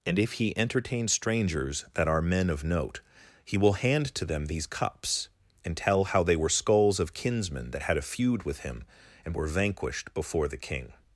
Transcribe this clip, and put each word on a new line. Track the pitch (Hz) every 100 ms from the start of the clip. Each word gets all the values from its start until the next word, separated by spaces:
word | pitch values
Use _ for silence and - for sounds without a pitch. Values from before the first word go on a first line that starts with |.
And | - 90
if | 110
he | - 110 -
entertain | 113 127 - 120 113
strangers | - 113 113 98 78 67 71 -
that | - 80
are | 80
men | 82 92 92
of | 76
note, | 78 85 65 - _ - - -
he | - 98
will | 101
hand | 95 123 147 143
to | -
them | 82 78 76
these | 82
cups, | - - - - - - - _ _ _
and | - 82
tell | - 98
how | 95 98
they | 87
were | 82 78
skulls | - - 107 104 95
of | 82
kinsmen | - 123 117 95 71 60
that | 69
had | 80 78
a |
feud | - - 123 113
with | 76 69
him | - 58 - - - -
and | 80
were | 82
vanquished | 78 87 101 95 - - -
before | - 78 82 73
the | 65
king. | - 69 57 - _